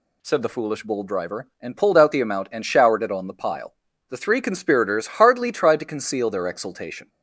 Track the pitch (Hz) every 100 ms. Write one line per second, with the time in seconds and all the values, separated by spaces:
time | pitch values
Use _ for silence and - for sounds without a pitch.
0 | _ _ - 147 113 - 107 107 107 104
1 | 98 98 87 107 - _ 123 - 202 165
2 | 151 147 113 98 95 113 107 147 120 107
3 | 107 98 95 92 110 76 55 _ _ _
4 | _ 127 - 247 247 185 - 131 98 107
5 | - - 233 247 240 - 165 156 156 151
6 | - 135 117 98 87 87 98 87 85 -
7 | - _